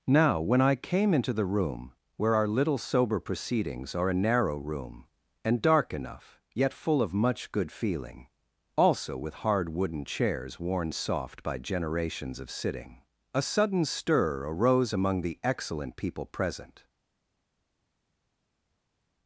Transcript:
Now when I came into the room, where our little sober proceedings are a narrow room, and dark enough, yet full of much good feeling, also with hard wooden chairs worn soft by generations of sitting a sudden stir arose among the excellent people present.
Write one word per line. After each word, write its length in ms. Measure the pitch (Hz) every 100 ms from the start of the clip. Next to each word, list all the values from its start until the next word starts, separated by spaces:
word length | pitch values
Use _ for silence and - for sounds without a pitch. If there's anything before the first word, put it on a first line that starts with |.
| -
Now 340 | 143 156 85
when 200 | 85 127
I 140 | 135
came 380 | 135 - 185 208
into 180 | 156 120
the 140 | 107
room, 480 | 95 104 82 60 64 _ _ -
where 160 | 110
our 140 | 110 107
little 320 | 110 147 135
sober 400 | - 127 120 107
proceedings 760 | - 92 - 120 82 64 69
are 160 | 90 92
a 40 |
narrow 420 | 92 107 120 92 73
room, 480 | 71 76 62 58 - _ _ _
and 160 | 113 117
dark 320 | 160 156 -
enough, 460 | 73 127 117 - _ _
yet 180 | - 135
full 300 | - - 147
of 100 | 104
much 380 | 98 120 123 -
good 200 | 107 87
feeling, 560 | - 107 80 58 57 - _ _ _ _
also 400 | - 180 135 -
with 300 | 65 76 -
hard 240 | 110 101 85
wooden 340 | 80 92 80
chairs 560 | 69 - 117 69 65 -
worn 320 | 87 92 82
soft 520 | - - 82 64 -
by 160 | - 65
generations 800 | 64 92 80 82 82 - 67 64
of 100 | 65
sitting 480 | - 104 65 60 62 _ _ _
a 80 | 135
sudden 440 | - - 208 190
stir 580 | 156 - - 151 85 69
arose 460 | 71 82 120 127 120
among 300 | 101 98 95
the 180 | 85 78
excellent 540 | 127 131 - 78 67
people 300 | - 92 -
present. 580 | 69 - 92 - - - _ _ _ _ _ _ _ _ _ _ _ _ _ _ _ _ _ _ _ _ _ _ _ _